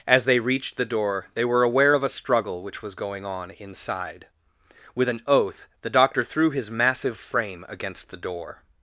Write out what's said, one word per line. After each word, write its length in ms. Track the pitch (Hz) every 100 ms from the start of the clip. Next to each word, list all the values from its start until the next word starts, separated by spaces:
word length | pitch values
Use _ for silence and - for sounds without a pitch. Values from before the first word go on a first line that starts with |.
| -
As 180 | 127
they 140 | 120 123
reached 380 | 117 131 - -
the 80 |
door 420 | 117 113 104 98 -
they 120 | -
were 180 | 120 120
aware 320 | 123 123 143
of 100 | 143
a 60 | 131
struggle 540 | - - 120 107 90
which 200 | 95 -
was 120 | 107
going 300 | 92 101 98
on 260 | 98 95 90
inside. 760 | 95 98 95 - 95 90 85 - _ _ _ _ - -
With 140 | - 123
an 140 | 117 139
oath 420 | 139 98 - - _
the 100 | -
doctor 320 | 127 131 135
threw 280 | 117 156 160
his 200 | 139 110
massive 460 | 113 123 131 131 110
frame 480 | - 123 107 90 90
against 420 | 92 98 92 -
the 60 | 92
door. 460 | 92 87 80 - _ _